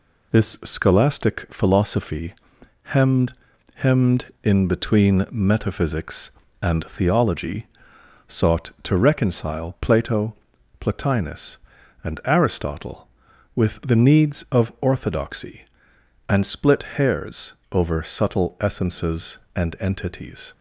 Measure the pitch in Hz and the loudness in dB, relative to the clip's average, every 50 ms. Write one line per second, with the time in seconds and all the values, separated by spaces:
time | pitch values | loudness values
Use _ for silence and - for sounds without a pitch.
0 | _ _ _ _ _ _ - 113 110 - - - - - - - - 104 90 98 | _ _ _ _ _ _ 2 4 4 4 -2 -4 -4 -6 -4 0 2 4 4 4
1 | 123 147 - - - 110 - - - _ - - - 92 95 98 104 - - 107 | 4 2 0 0 -2 -2 -4 -4 -16 _ -4 -2 2 4 4 4 2 0 -2 -4
2 | - - 78 76 82 87 - _ _ _ _ _ - _ _ _ _ - - 139 | -4 -4 -8 -8 -8 -10 -12 _ _ _ _ _ -20 _ _ _ _ -2 0 2
3 | 135 131 131 127 127 123 - _ _ _ _ _ _ _ _ - - 131 131 131 | 2 4 2 2 0 -2 -4 _ _ _ _ _ _ _ _ -2 0 2 2 4
4 | 127 123 123 123 - - _ _ - 110 98 98 95 87 90 - - - 110 107 | 4 4 2 0 -2 -8 _ _ 0 2 4 4 4 2 0 -2 0 2 4 4
5 | 101 101 98 92 98 - - 110 95 95 107 110 - 107 - - 90 76 80 78 | 6 6 4 2 0 -2 -2 0 2 2 2 0 -2 -6 -2 -2 -2 -2 -2 -6
6 | - - - - - - _ _ _ _ _ _ - 90 82 82 - - - - | -6 -6 -8 -8 -8 -8 _ _ _ _ _ _ -2 -2 0 -2 -4 -8 -4 0
7 | 98 87 98 117 123 107 85 - - 78 95 107 - _ _ _ - - - - | 0 2 4 2 2 2 0 -4 -6 -8 -8 -8 -10 _ _ _ -20 -20 -20 -20
8 | - - - _ _ _ - - - 85 82 82 - - - _ - - 101 87 | -20 -20 -20 _ _ _ -4 0 2 2 2 2 -2 -8 -18 _ -4 -2 0 4
9 | 104 143 156 - 123 95 85 - - 78 78 82 82 82 - _ - - 117 113 | 4 2 2 2 -2 -2 -2 -2 -4 -6 -6 -6 -8 -10 -8 _ 0 2 2 2
10 | 113 - 117 107 104 110 - _ _ _ _ _ _ _ _ _ - 107 98 - | 2 0 -2 -2 -2 -4 -8 _ _ _ _ _ _ _ _ _ -6 -6 -6 -2
11 | - 139 131 117 87 76 76 - - - - _ - _ _ _ _ _ _ _ | -4 -2 -2 -2 -4 -4 -6 -6 -6 -6 -8 _ -16 _ _ _ _ _ _ _
12 | - 82 80 - - 127 143 180 160 117 - - - 76 71 - - 62 - - | -8 -8 -8 -6 -2 0 2 2 2 0 -2 -4 -6 -6 -8 -8 -12 -12 -14 -14
13 | - _ _ _ _ _ _ _ _ _ _ - 113 107 - - - 127 117 113 | -18 _ _ _ _ _ _ _ _ _ _ 0 0 0 0 -4 -2 2 4 6
14 | 120 135 151 156 151 147 139 - - _ - 123 113 - - _ - 131 135 - | 6 6 6 6 4 2 -2 -6 -6 _ 0 0 0 0 -4 _ -2 -2 -2 0
15 | - 107 80 73 69 - - - - - - - - _ _ _ _ _ _ _ | -4 -4 -4 -4 -6 -8 -10 -12 -12 -14 -16 -20 -20 _ _ _ _ _ _ _
16 | _ _ _ _ _ - 101 98 101 - - - - 143 143 - - - - - | _ _ _ _ _ 0 0 0 2 0 -4 0 2 2 2 2 0 -10 -4 -2
17 | 139 131 92 71 - - - - - - - _ _ _ - 92 87 82 82 80 | 0 0 0 -2 -6 -8 -6 -6 -6 -6 -6 _ _ _ 0 0 0 0 -2 -4
18 | 80 - - - 107 98 - 104 90 85 - _ - 101 - - 95 90 - - | -4 -4 -2 -2 -2 -2 0 -2 -2 -2 -2 _ -4 -4 -2 -2 -4 -4 -4 -4
19 | - 82 82 80 - - - - _ _ _ 98 87 82 - - - 92 98 - | -4 -4 -4 -4 -6 -6 -8 -12 _ _ _ -4 -4 -4 -4 -4 -4 -4 -4 -4
20 | - 87 - - 69 - 50 - - - - _ | -6 -8 -8 -10 -14 -14 -12 -14 -16 -16 -16 _